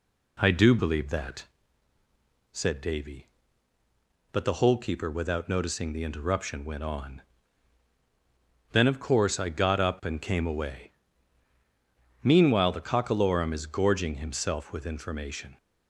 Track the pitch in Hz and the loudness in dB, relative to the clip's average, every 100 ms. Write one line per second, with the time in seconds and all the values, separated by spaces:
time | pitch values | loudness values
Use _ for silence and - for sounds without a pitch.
0 | _ _ _ - 98 87 113 117 87 80 | _ _ _ 2 2 6 6 6 2 -2
1 | 71 78 67 - - _ _ _ _ _ | -2 -6 -6 -14 -18 _ _ _ _ _
2 | _ _ _ _ _ - 92 71 85 76 | _ _ _ _ _ -4 -4 -2 -4 -6
3 | 71 67 _ _ _ _ _ _ _ _ | -8 -16 _ _ _ _ _ _ _ _
4 | _ _ _ 101 101 87 123 120 - 85 | _ _ _ -4 -2 2 4 4 -2 -6
5 | 85 82 82 85 82 92 87 - 82 78 | -4 -4 -2 -4 -2 -2 -2 -4 -6 -6
6 | 80 76 80 95 - 73 71 73 78 73 | -6 -4 -2 -2 -4 -10 -10 -8 -6 -8
7 | 67 65 _ _ _ _ _ _ _ _ | -10 -16 _ _ _ _ _ _ _ _
8 | _ _ _ _ _ _ _ 113 123 135 | _ _ _ _ _ _ _ 2 2 2
9 | - 123 101 - 90 82 95 98 92 90 | 0 2 2 0 -6 0 2 4 0 -2
10 | 85 80 - 87 82 78 73 67 - _ | -6 -6 -2 -2 -2 -4 -6 -8 -20 _
11 | _ _ _ _ _ _ _ _ _ _ | _ _ _ _ _ _ _ _ _ _
12 | _ _ 117 170 160 107 90 - - 120 | _ _ 4 6 8 6 4 2 -2 -2
13 | 120 107 98 87 82 80 78 - 101 92 | 0 2 2 2 0 -4 -6 0 2 2
14 | 85 71 78 76 - 78 - 80 76 78 | -2 -6 -8 -6 -4 -4 -6 -10 -8 -8
15 | - 76 71 - 69 65 _ _ | -8 -8 -8 -12 -16 -20 _ _